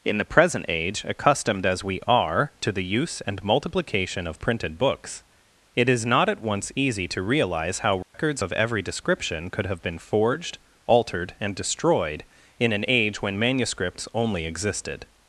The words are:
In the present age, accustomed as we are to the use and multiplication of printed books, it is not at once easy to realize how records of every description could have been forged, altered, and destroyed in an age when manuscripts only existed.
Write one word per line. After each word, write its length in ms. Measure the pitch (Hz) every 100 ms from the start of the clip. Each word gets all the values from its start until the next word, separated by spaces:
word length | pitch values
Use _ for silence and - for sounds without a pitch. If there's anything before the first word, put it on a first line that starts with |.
In 140 | - 104
the 80 |
present 400 | 98 - 170 110 -
age, 380 | 82 85 107 -
accustomed 560 | - 151 147 - 98
as 200 | 92 92
we 160 | 98 92 -
are 440 | 120 85 87 143 _
to 100 | -
the 120 | 98
use 380 | 90 107 170 -
and 220 | - 98
multiplication 800 | 98 123 - 190 - 101 92 -
of 140 | 85 76
printed 400 | - 117 82 80
books, 420 | 131 85 - - _ _ _ _ _
it 120 | - 120
is 200 | 123 117
not 200 | 131 196
at 140 | 208
once 300 | 110 101 -
easy 340 | - 139 101 87
to 120 | -
realize 580 | 95 147 104 82 82 -
how 180 | 107 95
records 440 | - - 156 139
of 140 | 95
every 300 | - 113 113
description 680 | 90 - - 180 - 80 87
could 160 | -
have 160 | 95 92
been 160 | 95 82
forged, 600 | - 107 110 147 - - _ _
altered, 480 | - 120 110 90 90 -
and 140 | 104
destroyed 680 | 95 - - 160 143 80 76 - - - _
in 140 | 120
an 120 | 104 -
age 320 | 127 107 104
when 180 | 104 98
manuscripts 680 | 117 131 113 - 90 - -
only 320 | 110 117 95
existed. 640 | 80 82 104 - - 67 - _